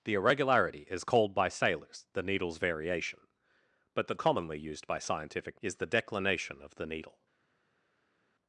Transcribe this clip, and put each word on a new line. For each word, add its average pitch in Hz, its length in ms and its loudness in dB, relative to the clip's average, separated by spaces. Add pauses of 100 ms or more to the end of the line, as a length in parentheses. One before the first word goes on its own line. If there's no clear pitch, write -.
The 107 120 0
irregularity 117 720 4
is 92 140 -4
called 107 320 4
by 95 120 4
sailors 92 640 -2
the 95 100 -2
needle's 92 340 -2
variation, 85 640 -2 (760)
but 113 140 -2
the 110 80 -2
commonly 87 440 0
used 76 280 -10
by 78 120 -4
scientific 80 640 -6
is 95 140 -4
the - 100 -4
declination 95 760 0
of 71 140 -18
the 80 140 -6
needle. - 320 -10 (1300)